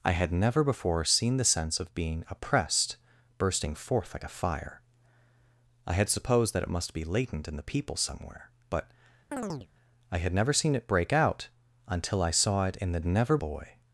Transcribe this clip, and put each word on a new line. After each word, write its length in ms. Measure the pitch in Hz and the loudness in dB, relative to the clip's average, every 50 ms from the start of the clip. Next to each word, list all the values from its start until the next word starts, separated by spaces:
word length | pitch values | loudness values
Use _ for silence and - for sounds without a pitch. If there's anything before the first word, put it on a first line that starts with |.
| - | 2
"I 80 | 92 | 2
had 200 | 90 85 90 82 | 2 2 2 2
never 320 | 87 87 101 120 120 156 151 | 2 2 2 2 2 2 2
before 420 | 139 127 - - 90 85 82 78 | 2 -2 0 0 0 0 2 2
seen 320 | - - - 113 120 127 | 2 2 2 2 0 0
the 60 | 131 120 | 2 2
sense 360 | - - 82 80 80 - - | 2 2 2 0 -2 -2 -4
of 140 | - - _ | -4 -6 _
being 320 | - 85 80 80 82 - - | -4 -2 -2 -2 -4 -6 -8
oppressed, 680 | - _ - - - 127 82 - - - - - - _ _ _ - _ _ _ _ | -12 _ -2 0 2 2 2 2 0 0 0 -2 -6 _ _ _ -20 _ _ _ _
bursting 380 | _ 98 95 - - - 78 76 | _ 0 0 0 0 -2 -4 -6
forth 380 | - - - 131 113 - - - | -8 -4 -2 0 0 0 -4 -12
like 100 | - - | -12 -12
a 60 | - | -12
fire. 520 | - - - 90 80 69 - - - - _ _ _ _ _ _ _ _ _ _ _ _ _ _ _ _ _ _ _ _ _ | -8 -4 -2 -2 -2 -2 -6 -10 -14 -16 _ _ _ _ _ _ _ _ _ _ _ _ _ _ _ _ _ _ _ _ _
I 80 | - 85 | -2 2
had 140 | 95 104 | 2 2
supposed 460 | - - 101 - - 123 120 117 107 - | 2 2 -2 2 4 4 4 4 2 0
that 100 | 90 - | -2 -2
it 60 | 85 | 0
must 240 | 87 87 - - - | -2 -4 -4 -4 -6
be 100 | 82 80 | -6 -4
latent 440 | 82 90 117 131 - - 78 76 | 0 0 -2 0 -2 -6 -8 -6
in 80 | 82 78 | -6 -8
the 60 | 73 | -8
people 340 | - - - 143 - - 73 | -8 -4 -4 -4 -4 -4 -4
somewhere; 540 | - - - 73 - - - - - - - _ _ _ _ | -4 -4 -4 -4 -10 -12 -14 -16 -16 -20 -20 _ _ _ _
but, 200 | - 80 - - - _ - - _ _ _ _ 294 262 226 196 165 131 98 _ _ _ _ _ _ _ _ _ | -4 -4 -4 -6 -20 _ -20 -20 _ _ _ _ -6 -6 -4 -4 -6 -8 -10 _ _ _ _ _ _ _ _ _
I 80 | 92 87 | -4 -2
had 160 | 82 90 87 | 0 0 2
never 180 | 95 110 135 | 2 2 2
seen 240 | 147 - - 156 139 | 2 2 2 2 0
it 120 | 120 - - | 0 0 2
break 220 | 104 87 87 - | 2 2 4 4
out, 380 | 139 156 156 110 - - - - _ _ _ _ _ _ _ - | 4 4 4 2 0 -2 -10 -18 _ _ _ _ _ _ _ -4
until 340 | 90 87 - - - 98 | -4 -2 -2 0 0 2
I 100 | 87 82 | 2 2
saw 340 | 85 - - 107 98 98 95 | 2 2 2 2 2 2 2
it 100 | 95 92 | 0 -2
in 160 | - 98 92 | -2 -2 -2
the 80 | 87 85 80 | -2 0 0
never 320 | 87 90 104 120 - 156 147 | 2 2 2 4 4 2 0
boy. 360 | 80 76 73 71 - - - _ _ _ | 0 -4 -6 -8 -10 -14 -20 _ _ _